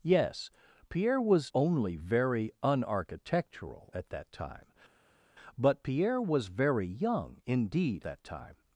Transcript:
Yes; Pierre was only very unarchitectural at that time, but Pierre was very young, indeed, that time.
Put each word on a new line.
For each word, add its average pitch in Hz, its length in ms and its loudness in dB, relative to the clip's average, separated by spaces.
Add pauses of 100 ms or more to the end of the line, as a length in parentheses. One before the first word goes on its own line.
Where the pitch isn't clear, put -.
Yes; 156 460 2 (400)
Pierre 240 320 0
was 196 320 4
only 131 420 2
very 110 560 0 (100)
unarchitectural 101 1300 -2
at 92 160 -8
that - 240 -10
time, - 340 -10 (880)
but 139 260 2
Pierre 196 380 0
was 147 280 0
very 113 380 0
young, 117 600 -4
indeed, 120 580 0
that 71 220 -10
time. - 320 -14 (180)